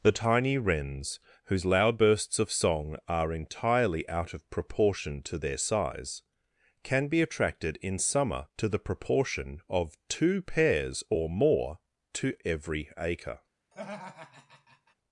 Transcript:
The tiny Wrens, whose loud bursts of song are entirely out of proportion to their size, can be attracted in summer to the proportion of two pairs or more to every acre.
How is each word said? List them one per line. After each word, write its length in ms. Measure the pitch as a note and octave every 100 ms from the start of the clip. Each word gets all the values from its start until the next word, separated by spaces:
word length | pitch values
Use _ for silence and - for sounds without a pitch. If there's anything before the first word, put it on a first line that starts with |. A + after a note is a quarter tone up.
The 80 | A2
tiny 460 | G2+ A2+ A#2+ C3 C#3
Wrens, 600 | G2+ D#2 C#2 C#2 C#2 - _ _
whose 200 | - F#2+
loud 340 | F2+ F#2 A2 A2+
bursts 420 | G#2+ G#2+ - -
of 140 | G#2+
song 440 | - G2 D#2 D2+ D2+ -
are 240 | E2+ D#2+
entirely 760 | D#2+ D#2+ - A2+ A#2+ A2+ E2 -
out 240 | E2+ E2+
of 160 | E2 _
proportion 760 | - - - G#2 F#2+ - C#2+
to 140 | - E2
their 180 | D2 C2+
size, 680 | - G#2+ D2+ B1 C2 - _ _ _ _ _ _
can 240 | - C3 C#3+
be 120 | E3
attracted 580 | D#3+ - F#2 - E2 D2+
in 160 | G2 F#2+
summer 520 | - C#3 C3+ C2 C#2 -
to 100 | A2
the 100 | G2+
proportion 840 | - F#2 - C3 C3+ - C2+ D2 _
of 260 | - E2 - _
two 340 | - D#3+ G3
pairs 600 | - - D#3+ D#2+ C2 C2 -
or 220 | E2 D#2+
more 480 | F2+ D3+ G2+ B1 D#2 _ _ _
to 240 | - C3+ -
every 460 | F#2 D#2+ E2 D#2 D2 -
acre. 420 | E2 F2 - A#1 _ _ _ - G3 G#3 F#3 D#3+ D#3+ - _ - _ _ _ _ _